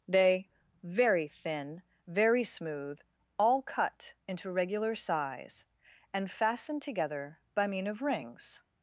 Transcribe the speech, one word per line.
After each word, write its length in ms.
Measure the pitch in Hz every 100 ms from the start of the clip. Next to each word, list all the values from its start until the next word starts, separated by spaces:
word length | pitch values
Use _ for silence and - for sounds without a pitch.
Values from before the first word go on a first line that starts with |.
| -
They 420 | 190 185 185 - _ _ _
very 460 | 175 185 247 180 151
thin, 540 | - 165 151 143 165 _ _ -
very 380 | 175 220 247
smooth, 540 | 240 - 160 147 143 147 _ _ _ -
all 240 | 214 269
cut 520 | - - 185 _ - _ -
into 200 | 180 190
regular 440 | 180 180 208 220
size, 680 | 214 - 160 139 127 - - - _ _ _ _
and 180 | 196 190
fastened 500 | - 220 240 - 294
together 580 | 285 202 151 147 143 160 _
by 140 | - 202
mean 180 | 190 196
of 140 | 214
rings. 600 | 277 196 117 120 - - _ _